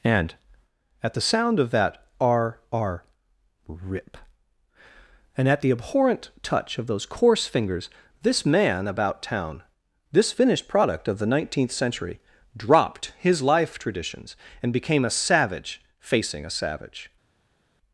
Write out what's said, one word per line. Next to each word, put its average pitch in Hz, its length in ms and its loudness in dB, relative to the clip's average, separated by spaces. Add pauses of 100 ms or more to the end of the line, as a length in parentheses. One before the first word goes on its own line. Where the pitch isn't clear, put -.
And 101 320 2 (680)
at 113 100 -4
the 117 80 -4
sound 226 380 0
of 120 120 0
that 104 340 0 (140)
r 117 400 2 (120)
r 101 320 -2 (640)
rip, 90 500 -10 (1200)
and 131 100 2
at 143 140 2
the 135 100 2
abhorrent 233 600 0 (120)
touch - 340 -4
of 117 100 -6
those 104 180 -4
coarse - 420 2
fingers, 92 420 -2 (320)
this - 240 0
man 143 420 2
about 101 360 -2
town, 87 400 -6 (480)
this 190 200 2
finished 226 380 2
product 143 400 0
of 104 100 -2
the 107 80 -2
nineteenth 135 460 0
century, 104 480 -6 (360)
dropped 113 640 2
his 175 240 2
life 151 360 2
traditions - 580 -8 (260)
and 120 100 -2
became 127 320 0
a 110 60 -2
savage - 720 0 (160)
facing 107 460 -2
a 82 60 -12
savage. - 600 -8 (840)